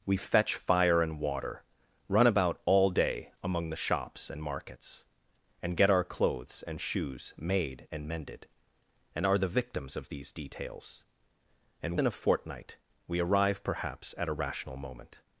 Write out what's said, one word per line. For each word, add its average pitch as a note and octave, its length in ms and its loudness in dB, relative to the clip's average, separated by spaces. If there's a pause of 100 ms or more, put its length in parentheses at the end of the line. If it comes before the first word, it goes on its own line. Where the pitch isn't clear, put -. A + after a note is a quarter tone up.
We G2 140 2
fetch - 380 2
fire F2 480 4
and D#2 160 -2
water, C2+ 440 -4 (460)
run G#2+ 160 6
about G2 400 4
all F#2+ 240 6
day D2+ 400 0 (140)
among E2+ 260 -2
the D#2 60 -4
shops - 560 -4
and D2+ 100 -6
markets, - 640 -8 (560)
and F2 160 -2
get G2 140 6
our F#2 120 4
clothes D2 640 -2
and E2 160 -6
shoes C2+ 560 -4
made E2 540 -2
and D2+ 160 -6
mended, D#2 400 -8 (680)
and F2+ 120 0
are G2 100 4
the F#2 100 2
victims F2 480 -4
of D2 140 -8
these C#2 220 -6
details; - 720 -10 (800)
and F2 160 -2
in C#3 80 2
a A#2+ 40 4
fortnight - 680 -2 (280)
we E2+ 140 0
arrive G2 420 2
perhaps - 540 -4
at E2 140 -2
a D2+ 80 -2
rational C#2 400 -4
moment. C2 420 -12 (200)